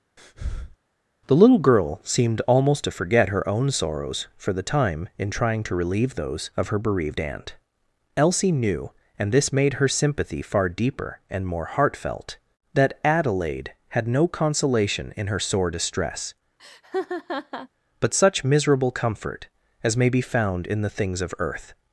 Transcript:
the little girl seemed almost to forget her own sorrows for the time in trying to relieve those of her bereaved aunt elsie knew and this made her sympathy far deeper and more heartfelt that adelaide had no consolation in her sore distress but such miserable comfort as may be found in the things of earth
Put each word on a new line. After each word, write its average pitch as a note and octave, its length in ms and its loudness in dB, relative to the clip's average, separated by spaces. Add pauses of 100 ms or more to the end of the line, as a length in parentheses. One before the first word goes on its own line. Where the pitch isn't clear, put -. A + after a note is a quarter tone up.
(1300)
the C3+ 100 6
little A#3 220 10
girl G2 460 4
seemed A#2 380 0
almost C#3 420 2
to - 60 -2
forget G2 400 2
her G2 180 0
own A#2+ 220 0
sorrows D2 680 -4
for - 160 -4
the F#2 100 -2
time F2+ 540 -2
in G#2 140 -4
trying A2 340 -2
to - 100 -4
relieve F#2+ 420 0
those C#2+ 380 -6
of F#2+ 140 -2
her G#2+ 100 -2
bereaved G2 400 -2
aunt C#2+ 360 -8 (600)
elsie F3+ 380 2
knew G2+ 380 0 (260)
and G2+ 140 -2
this C#3 220 2
made C3+ 220 2
her C3+ 120 2
sympathy A2 560 -2
far F#2+ 260 0
deeper - 520 -4 (100)
and F#2+ 160 -4
more E2+ 200 -4
heartfelt - 680 -4 (380)
that C3+ 300 2
adelaide F#2+ 680 0 (180)
had A2+ 180 -2
no C3+ 180 4
consolation B2+ 920 0
in F#2+ 120 -4
her G2+ 100 -2
sore F#2 320 0
distress - 640 -6 (1700)
but - 160 -2
such - 300 2
miserable C3+ 480 2
comfort - 560 -6 (360)
as A#2 140 0
may B2 120 4
be B2+ 120 2
found G2 460 -2
in G#2 160 -2
the G#2 60 -2
things F#2 340 -4
of E2+ 160 -6
earth - 340 -6 (200)